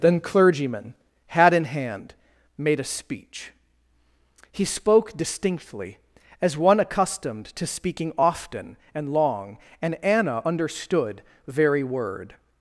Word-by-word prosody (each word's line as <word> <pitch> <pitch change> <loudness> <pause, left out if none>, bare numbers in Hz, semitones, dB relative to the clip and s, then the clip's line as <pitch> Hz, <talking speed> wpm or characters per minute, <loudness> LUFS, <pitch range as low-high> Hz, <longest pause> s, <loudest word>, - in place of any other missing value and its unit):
Then 170 +1 +5
clergyman, 140 - +2 0.3
hat 170 +1 +7
in 170 -1 +4
hand, 130 -8 -8 0.4
made 150 +1 +1
a - - -3
speech. - - -9 1.0
He 195 - -2
spoke 220 +1 +3
distinctly, 165 +1 -5 0.4
as 180 -4 +1
one 190 +6 +6
accustomed 185 - -2
to 170 - -8
speaking 165 -3 -5
often 170 +1 -1 0.2
and 145 -2 -6
long, 115 -10 0 0.2
and 165 0 -4
Anna 200 - +2
understood 160 - -2 0.2
very 145 0 +2
word. 130 -1 -6
160 Hz, 115 wpm, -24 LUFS, 140-180 Hz, 1.0 s, hat